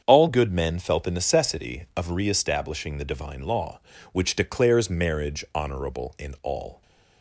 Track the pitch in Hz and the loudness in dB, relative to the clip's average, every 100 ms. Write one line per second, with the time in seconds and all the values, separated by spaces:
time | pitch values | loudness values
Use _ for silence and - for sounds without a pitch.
0 | - 139 165 123 117 87 82 85 - 78 | 10 8 8 4 4 2 0 -2 0 0
1 | - 87 - 165 - - 60 62 85 - | 0 -2 2 2 2 -4 -8 -10 -8 -8
2 | 87 87 101 98 - 73 71 76 80 71 | -4 -2 -2 -2 -2 -4 -4 -8 -8 -8
3 | 71 71 - 67 71 113 82 - _ - | -6 -6 -8 -10 -4 -4 -6 -12 _ -20
4 | - 92 92 - - - 120 120 113 85 | -6 -4 -2 -2 -4 2 4 4 2 -2
5 | 85 78 73 76 - 78 73 67 67 62 | -2 -2 -4 -8 -8 -6 -6 -6 -8 -8
6 | 64 - 71 67 - 69 - - _ _ | -12 -12 -14 -10 -8 -8 -10 -18 _ _
7 | _ _ | _ _